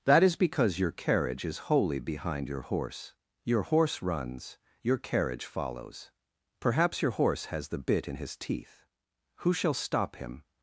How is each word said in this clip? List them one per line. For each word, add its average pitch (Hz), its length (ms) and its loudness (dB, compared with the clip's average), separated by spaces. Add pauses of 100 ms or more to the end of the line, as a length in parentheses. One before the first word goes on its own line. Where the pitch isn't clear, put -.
That 151 180 8
is 180 120 4
because 117 440 2
your 90 120 2
carriage 67 540 0
is - 240 -6
wholly 95 300 2
behind 71 500 -4
your 67 120 -4
horse. 67 520 -6 (320)
Your 117 160 2
horse 156 400 0
runs. 69 560 -4 (240)
Your 123 160 0
carriage 71 480 -2
follows. 60 640 -8 (500)
Perhaps 147 420 0
your 135 100 2
horse 104 340 0
has 76 220 -6
the 80 100 -4
bit 80 280 0
in 69 120 -4
his 69 200 -8
teeth. - 500 -8 (520)
Who 180 160 2
shall 160 220 0
stop - 400 -2
him 64 280 -10 (180)